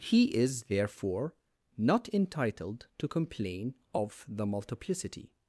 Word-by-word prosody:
He 240 +2 +7
is, 125 0 +3
therefore, 100 -2 0 0.4
not 220 - +4
entitled 125 - 0
to 150 - -1
complain 125 - -2 0.2
of 105 0 -2
the 105 0 -3
multiplicity. 105 - -4
115 Hz, 110 wpm, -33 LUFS, 105-165 Hz, 0.4 s, He